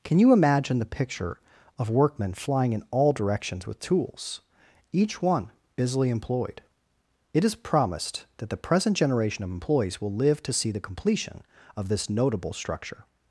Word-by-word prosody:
Can 160 - +3
you 250 +4 +10
imagine 140 - +5
the 115 - -2
picture 110 -8 -5 0.4
of 120 -3 -3
workmen 125 -6 +2
flying 130 +3 0
in 105 - -5
all 140 +4 +5
directions 100 -5 -3
with - - -10
tools, - - -2 0.5
each 210 +5 +1
one 175 -10 +1 0.2
busily 130 +1 +1
employed? 120 +1 -3 0.7
It 155 - +4
is 225 - +2
promised - - -1
that - - -10
the - - -5
present 190 +4 +2
generation 115 -9 +1
of 90 - -7
employees 95 - -1
will 105 -1 -4
live 145 +7 +2
to 130 - -4
see 110 -1 +1
the 105 -1 -6
completion 195 - -3 0.3
of 105 -2 -5
this 105 -1 -1
notable 120 +6 0
structure. - - -8
125 Hz, 160 wpm, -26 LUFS, 105-150 Hz, 0.7 s, you